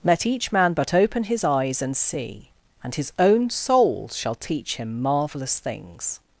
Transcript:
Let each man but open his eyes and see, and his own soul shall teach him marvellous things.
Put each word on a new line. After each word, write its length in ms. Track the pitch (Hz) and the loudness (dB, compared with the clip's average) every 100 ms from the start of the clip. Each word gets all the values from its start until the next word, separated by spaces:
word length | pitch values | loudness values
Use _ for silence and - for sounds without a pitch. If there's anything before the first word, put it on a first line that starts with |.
Let 220 | 185 165 | 2 2
each 260 | 226 254 - | 2 -2 0
man 220 | 196 180 | 2 2
but 220 | 160 139 | 2 2
open 300 | 180 214 240 | 4 4 0
his 180 | 208 226 | -2 0
eyes 360 | 160 135 135 135 | 2 2 0 -2
and 160 | 131 | -4
see, 540 | 135 - 156 120 - - _ _ _ | -4 -4 -6 -8 -12 -20 _ _ _
and 120 | - | -8
his 180 | - 139 - | -6 -6 2
own 320 | 185 226 247 | 4 4 2
soul 580 | - - 254 202 101 107 | -4 2 4 4 2 -8
shall 240 | - 117 | -6 -4
teach 420 | 117 - 156 - - | -6 -4 -6 -4 -8
him 220 | 113 113 | -6 -2
marvellous 600 | 135 143 147 143 131 - | 0 0 0 -6 -6 -6
things. 640 | 131 107 - - - - _ _ | -6 -10 -14 -10 -10 -10 _ _